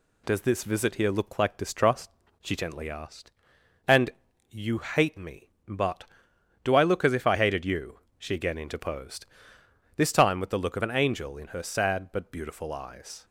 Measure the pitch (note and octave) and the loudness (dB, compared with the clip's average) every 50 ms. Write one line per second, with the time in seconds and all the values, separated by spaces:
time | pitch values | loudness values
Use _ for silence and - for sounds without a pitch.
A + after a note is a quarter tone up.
0 | _ _ _ _ _ - A2 G2 - B2+ A#2+ - - G#2 G#2+ G#2+ - A2+ - - | _ _ _ _ _ -2 -2 0 2 0 0 0 0 -2 -2 0 0 -2 0 0
1 | G#2+ G2+ G2 G#2 G#2 _ - - G#2 G2 - - F#2+ - - - - A2 B2 - | 0 0 2 0 -4 _ 0 0 0 0 0 -6 -8 -8 0 4 4 4 4 2
2 | - _ _ _ _ _ _ _ - - G2 - F#2 E2 D2+ D2 D#2 D#2 D2+ D2+ | -8 _ _ _ _ _ _ _ -6 -4 -4 -4 -4 -6 -6 -8 -8 -8 -8 -10
3 | D#2 - - - - - _ _ _ _ _ _ _ _ _ _ _ - C3+ C3 | -12 -14 -16 -20 -20 -20 _ _ _ _ _ _ _ _ _ _ _ 6 6 6
4 | B2 - - _ _ _ _ _ _ _ - G#2+ G#2 A2+ A#2 - - - - D#3 | 6 2 -4 _ _ _ _ _ _ _ -14 -8 -4 -4 -4 -4 -4 -2 2 2
5 | D#3 D#3 _ G#2 F2+ D#2 B1+ A#1+ - _ _ _ _ - G2+ G2 G2+ F#2 E2+ _ | 2 2 _ -10 -12 -12 -14 -16 -20 _ _ _ _ -12 -4 -2 -2 -2 -2 _
6 | - _ - _ _ _ _ _ _ _ _ _ _ B2+ C3 C#3 D#3 E3+ F3+ F3 | -16 _ -20 _ _ _ _ _ _ _ _ _ _ 4 6 6 6 6 2 2
7 | - C#3 B2+ B2 - A#2+ G2 G2 G#2+ G#2 F#2+ F2+ E2+ F#2+ F#2 D#2+ C2 B1 - _ | 2 0 0 2 2 2 4 4 4 4 2 0 0 -2 -2 -2 -4 -10 -18 _
8 | _ _ _ _ - - G2 E2 F#2 F2 D#2+ D#2+ D#2 D2 F2 E2 - E2+ D2+ C2+ | _ _ _ _ -6 -6 -6 -2 -2 -4 -4 -4 -8 -8 -10 -6 -6 -6 -6 -6
9 | C2+ - - - - _ _ - - - - - _ _ _ _ _ _ _ - | -10 -14 -16 -16 -18 _ _ -20 -20 -20 -20 -20 _ _ _ _ _ _ _ 0
10 | D#3 - - - C3+ G2+ F#2 F#2 F#2+ - - G2 F2+ F2 - G2+ A2+ A2+ A#2+ C3 | 0 2 6 6 6 6 4 0 -2 -2 -2 -2 -2 -2 -2 -4 -4 -2 0 0
11 | C#3+ C#3 A#2 - D#2 C#2 C#2 D2 D2+ - - F2 E2+ - - A2+ G2+ F#2+ F#2+ F#2+ | 2 2 0 -2 -6 -10 -10 -12 -14 -10 -10 -10 -8 -6 -2 0 0 0 0 -2
12 | F#2+ F#2 - G2+ F2 _ - E2+ D#2 D2+ - - E2 D#2 D2 C#2 C2 B1 B1 B1+ | -6 -6 -8 -8 -8 _ -10 -8 -8 -8 -8 -10 -8 -8 -8 -8 -10 -12 -16 -18
13 | - - - - - _ | -18 -18 -18 -18 -18 _